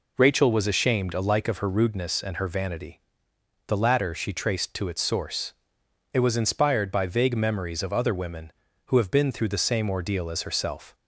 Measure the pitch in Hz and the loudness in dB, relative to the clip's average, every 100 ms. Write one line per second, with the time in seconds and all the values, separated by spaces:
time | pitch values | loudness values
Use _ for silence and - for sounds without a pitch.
0 | _ - 131 139 131 110 101 - 127 110 | _ 4 4 6 4 4 2 2 2 2
1 | 92 87 98 107 110 101 101 95 117 104 | 0 -2 2 2 0 -2 -2 2 0 0
2 | 87 - 98 87 95 92 95 82 78 - | -4 -6 -6 -4 -4 -2 -4 -6 -10 -16
3 | _ _ _ _ _ _ - 104 113 127 | _ _ _ _ _ _ -4 2 4 2
4 | 92 80 - 92 113 95 - - 95 82 | 0 -4 -6 -4 -4 -4 -6 -4 -4 -4
5 | - 107 78 - - _ _ _ _ _ | -2 -2 -4 -8 -10 _ _ _ _ _
6 | _ 131 123 117 110 - 147 123 98 98 | _ 2 2 2 -2 2 2 2 0 -2
7 | 95 110 127 113 110 104 87 85 92 104 | 0 0 2 2 0 0 -4 -4 -2 0
8 | 117 92 87 82 80 _ _ _ _ 127 | 0 -2 -4 -8 -14 _ _ _ _ 2
9 | 98 139 147 - 107 95 - 117 104 95 | 4 2 2 0 -2 0 0 0 0 -2
10 | 90 98 85 82 - - 85 71 - _ | -2 -2 -2 -6 -4 -4 -4 -6 -14 _